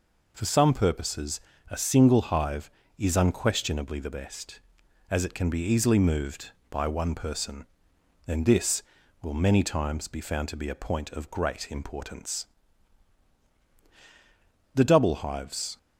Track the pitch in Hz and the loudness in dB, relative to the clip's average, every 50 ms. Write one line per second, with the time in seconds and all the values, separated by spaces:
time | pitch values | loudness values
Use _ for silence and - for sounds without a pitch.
0 | _ _ _ _ _ _ _ - 110 - - 143 147 151 135 - 110 87 78 - | _ _ _ _ _ _ _ -8 -6 0 4 4 6 4 4 4 2 2 2 0
1 | - - - - 76 73 - - - _ _ _ _ - - - - - - 135 | -6 -8 -8 -8 -8 -8 -8 -10 -12 _ _ _ _ -12 -8 -6 -4 2 6 6
2 | 131 127 123 117 101 - 90 80 76 73 73 73 - - _ _ _ _ _ - | 8 8 6 4 2 2 -2 -2 -2 -2 -6 -8 -10 -14 _ _ _ _ _ -2
3 | 101 92 85 95 90 90 - - - 113 - - - - 80 73 71 71 76 71 | -2 2 2 4 4 2 2 2 -2 -2 0 0 -4 -4 -4 -4 -6 -6 -8 -8
4 | 71 73 71 69 67 - - - - - - - _ _ _ _ _ _ _ _ | -8 -8 -10 -10 -12 -12 -14 -16 -16 -16 -18 -20 _ _ _ _ _ _ _ _
5 | _ _ 95 90 90 90 - - 95 85 80 82 85 98 117 117 113 120 113 104 | _ _ -2 -2 -2 -2 -4 -2 -2 -2 0 -2 0 0 0 2 4 4 4 6
6 | 95 85 78 76 69 69 65 - - - _ _ _ _ - 71 73 78 78 82 | 6 4 2 0 -2 -6 -10 -14 -18 -20 _ _ _ _ -6 -4 -4 -2 -2 -2
7 | 82 85 78 - - 78 73 - - - 71 69 - _ _ _ _ _ _ _ | -2 -4 -4 -4 -6 -8 -6 -6 -8 -10 -10 -16 -18 _ _ _ _ _ _ _
8 | _ _ _ _ _ - 82 80 80 113 117 92 - - - - _ _ _ _ | _ _ _ _ _ -4 -4 0 4 4 4 4 4 -2 -4 -4 _ _ _ _
9 | _ _ _ _ - 80 73 76 90 98 101 101 90 - - 80 76 73 78 78 | _ _ _ _ -8 -6 -2 2 4 4 4 4 2 2 -2 -2 -2 -2 -4 -6
10 | - - - 78 - - - 73 73 - - 76 73 71 67 _ - - 90 78 | -8 -10 -10 -12 -8 -6 -4 -4 -4 -6 -8 -8 -8 -8 -8 _ -6 -4 -4 -4
11 | 73 - - 80 76 - - 92 85 73 65 - - - 73 71 73 - - 71 | -4 -8 -10 -12 -12 -8 -6 -2 -2 -2 -4 -6 -12 -10 -8 -10 -8 -8 -10 -10
12 | 69 - - - - - - - - _ _ _ _ _ _ _ _ _ _ _ | -10 -10 -14 -14 -12 -10 -10 -10 -10 _ _ _ _ _ _ _ _ _ _ _
13 | _ _ _ _ _ _ _ _ _ _ _ _ _ _ _ _ _ _ _ - | _ _ _ _ _ _ _ _ _ _ _ _ _ _ _ _ _ _ _ -20
14 | - - - _ _ _ _ _ _ _ _ _ _ _ _ 131 127 139 165 156 | -20 -20 -20 _ _ _ _ _ _ _ _ _ _ _ _ 2 6 8 6 6
15 | 120 90 73 - - 73 69 69 67 69 - - - - - _ _ _ _ | 6 4 0 -2 -4 -8 -8 -8 -10 -10 -10 -10 -10 -10 -12 _ _ _ _